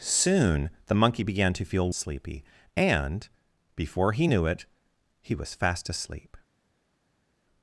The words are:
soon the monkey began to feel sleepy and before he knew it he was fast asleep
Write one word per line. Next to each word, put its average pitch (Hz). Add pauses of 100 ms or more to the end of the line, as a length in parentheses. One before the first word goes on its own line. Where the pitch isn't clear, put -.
soon 90 (160)
the 101
monkey 113
began 95
to 98
feel 90
sleepy 71 (320)
and 92 (500)
before 92
he 151
knew 113
it 82 (560)
he -
was 73
fast 87
asleep - (1300)